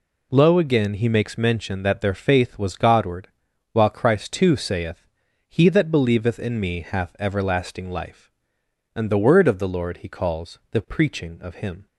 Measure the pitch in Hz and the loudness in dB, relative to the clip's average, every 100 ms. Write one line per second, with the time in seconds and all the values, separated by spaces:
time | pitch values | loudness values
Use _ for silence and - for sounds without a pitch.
0 | _ _ _ 127 156 175 151 120 101 101 | _ _ _ 4 4 4 2 0 0 -2
1 | 117 110 104 - 117 113 - 95 98 98 | 0 2 0 -2 -2 -2 -4 -4 -2 0
2 | 101 92 - 139 120 - 98 - 120 113 | -2 -2 2 2 2 -4 -8 0 2 2
3 | 95 87 - _ _ _ _ 113 107 - | 0 -10 -16 _ _ _ _ 2 2 2
4 | 120 107 - - 185 135 - 90 82 - | 0 0 -4 0 2 2 -2 -6 -6 -10
5 | _ _ _ _ _ - 165 190 160 156 | _ _ _ _ _ 2 4 4 0 0
6 | 123 120 117 - 120 117 95 87 82 98 | 2 2 0 -4 -6 -4 -4 -6 -6 -6
7 | 87 - 101 98 98 90 90 - 92 90 | -6 -4 -4 -2 -2 -2 -4 -12 -8 -8
8 | 82 - _ _ _ _ _ _ _ - | -10 -16 _ _ _ _ _ _ _ -8
9 | 107 104 110 185 160 95 95 90 87 85 | -2 2 4 6 4 0 -4 -4 -6 -8
10 | 95 - 92 80 85 - _ 113 - - | -14 -6 -4 -4 -10 -18 _ -6 -4 -2
11 | 156 - 85 85 90 - 104 90 - | -2 -2 -14 -12 -14 -10 -10 -12 -18